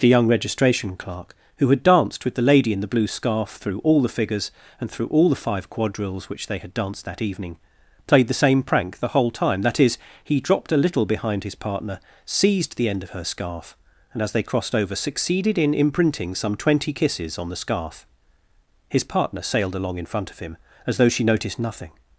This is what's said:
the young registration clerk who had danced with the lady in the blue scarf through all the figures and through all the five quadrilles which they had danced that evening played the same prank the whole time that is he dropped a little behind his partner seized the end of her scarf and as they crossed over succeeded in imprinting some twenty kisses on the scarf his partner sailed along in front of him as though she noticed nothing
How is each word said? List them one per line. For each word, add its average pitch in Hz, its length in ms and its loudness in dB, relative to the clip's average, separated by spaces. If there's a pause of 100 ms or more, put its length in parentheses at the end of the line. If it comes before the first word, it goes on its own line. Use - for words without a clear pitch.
the 123 60 6
young 120 180 8
registration 113 680 0
clerk 90 400 -12 (220)
who 135 120 2
had 139 140 2
danced 165 420 4
with 127 80 -2
the - 80 -2
lady 123 320 6
in 98 60 -2
the 101 80 -2
blue 110 180 0
scarf 110 560 -4
through 101 220 -4
all 156 180 4
the 120 80 0
figures 104 400 -2 (300)
and 117 100 -6
through - 180 -6
all 165 200 4
the 139 80 2
five 101 320 -4
quadrilles 98 640 -4
which - 160 -8
they 101 120 -6
had 90 140 -12
danced 98 320 -6
that 90 160 -10
evening 95 380 -6 (480)
played 131 220 4
the 131 60 -2
same 135 280 4
prank 95 380 -2
the 120 80 -2
whole 120 220 2
time 117 300 -2
that 113 180 0
is 127 200 4 (260)
he 143 160 0
dropped - 320 0
a 156 60 4
little 143 260 2
behind 98 400 -2
his 101 100 -8
partner 101 460 -6 (240)
seized - 540 0
the 120 100 0
end 98 160 -4
of 92 60 -16
her 87 160 -8
scarf 87 500 -8 (380)
and 107 80 -4
as 107 100 -4
they 113 100 0
crossed - 320 -4
over 101 220 0
succeeded 185 600 -2
in 147 160 2
imprinting 147 600 0
some 104 220 -4
twenty 147 380 2
kisses - 440 -2
on 87 120 -6
the 90 120 -8
scarf 85 440 -6 (840)
his - 160 0
partner - 380 -2
sailed 95 340 -2
along 92 220 -2
in 85 80 -6
front 104 240 -6
of - 100 -20
him 82 160 -10 (300)
as 127 100 -2
though 120 140 6
she 120 140 -2
noticed 110 360 0
nothing 107 320 -8 (260)